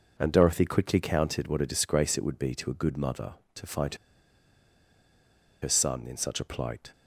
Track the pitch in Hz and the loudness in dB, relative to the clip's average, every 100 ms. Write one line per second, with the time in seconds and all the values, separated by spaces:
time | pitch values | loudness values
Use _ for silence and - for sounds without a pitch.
0 | _ _ 76 92 87 - 90 - 92 98 | _ _ 4 8 8 6 2 2 2 0
1 | - 80 78 - 69 73 67 65 - 76 | 2 0 0 -2 -2 -2 -2 -2 2 2
2 | 76 - 67 67 67 64 - 67 80 67 | 2 0 -4 -4 -6 -4 -6 -2 -2 -2
3 | 69 62 50 - _ - - - 71 - | -4 -4 -10 -14 _ -16 -8 -2 -2 -4
4 | _ _ _ _ _ _ _ _ _ _ | _ _ _ _ _ _ _ _ _ _
5 | _ _ _ _ _ _ 69 - 71 64 | _ _ _ _ _ _ -2 0 0 -2
6 | 60 64 64 - - - 60 58 - - | -8 -6 -6 -4 -6 -4 -4 -6 -14 -20